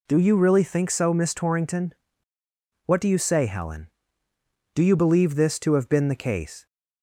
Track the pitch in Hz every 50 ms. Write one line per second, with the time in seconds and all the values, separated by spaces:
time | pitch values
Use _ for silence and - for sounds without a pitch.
0 | _ - 143 165 180 202 214 196 180 185 190 196 185 - - 170 185 180 - -
1 | 175 170 170 170 170 160 - - 170 165 165 165 165 - 175 175 180 170 - _
2 | _ _ _ _ _ _ _ _ _ _ _ _ _ _ _ _ _ - 180 180
3 | - 202 190 175 - - 175 156 135 107 95 92 85 80 78 78 80 - _ _
4 | _ _ _ _ _ _ _ _ _ _ _ _ _ _ _ 147 170 185 196 156
5 | 170 160 165 180 180 165 143 147 156 156 - - - 160 151 139 123 _ 151 147
6 | 143 139 131 - - 131 107 87 78 - - - _ _ _ _ _ _ _ _